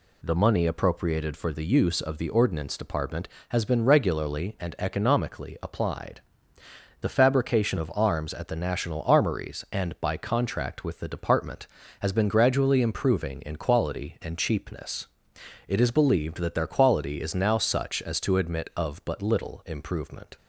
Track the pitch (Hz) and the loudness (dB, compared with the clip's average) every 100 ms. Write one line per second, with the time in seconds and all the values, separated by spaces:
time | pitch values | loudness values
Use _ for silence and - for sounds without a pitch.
0 | _ _ 82 82 107 98 85 - 95 85 | _ _ -2 4 4 4 2 2 0 2
1 | 87 78 76 76 85 76 80 135 92 - | -2 0 -2 -4 -4 -4 2 4 4 2
2 | - 76 80 113 123 80 69 - - 76 | -6 -4 0 2 2 0 -6 -8 -6 -4
3 | 67 82 - - - 120 107 120 117 151 | -2 -4 -8 -16 -2 -2 2 2 6 4
4 | 101 78 76 73 92 - 87 - 95 104 | 4 0 -2 -2 -4 -6 -10 -4 -4 0
5 | 110 139 76 - 71 80 - - 107 76 | 2 2 0 -8 -12 -10 -12 -4 -2 -2
6 | - - _ _ _ _ - - - _ | -10 -16 _ _ _ _ -20 -20 -20 _
7 | - - 131 135 - 117 104 95 80 101 | -2 4 6 6 2 0 2 -2 -2 2
8 | 107 80 78 - 85 82 87 90 87 78 | 2 2 -2 -8 -6 -4 -2 -2 -4 -4
9 | 107 151 95 55 50 - - 98 87 - | 4 4 4 -2 -6 -12 -6 -4 -4 -2
10 | 78 80 - 117 120 - 67 - 85 - | -4 -4 -2 -2 -2 -4 -6 -6 -8 -6
11 | 80 78 - 127 71 - - - - - | -8 -6 0 0 0 -12 -14 -20 -20 -6
12 | 101 101 104 107 123 131 135 135 117 - | -2 2 4 4 4 4 2 4 2 0
13 | 135 92 71 67 71 76 - 120 78 62 | 2 2 -2 -8 -8 -4 2 2 2 -4
14 | 76 - 85 85 - 107 - - - - | -8 -8 -8 -4 0 -2 -2 -14 -10 -12
15 | - _ _ - - - - 98 120 135 | -12 _ _ -20 -20 -20 -4 2 2 4
16 | 147 92 78 78 85 - 80 - 131 87 | 4 4 0 -2 -2 -2 -2 4 4 4
17 | 73 73 - 92 98 110 - 73 58 - | 0 -4 -4 0 2 2 0 -2 -4 -6
18 | - 85 - 95 82 82 - - 80 76 | -6 -4 0 0 2 -4 -4 -4 -4 -4
19 | - - 101 110 - - - 76 - 85 | -8 -4 0 0 -2 -10 -8 -8 -4 -4
20 | 71 - - - | -4 -12 -14 -20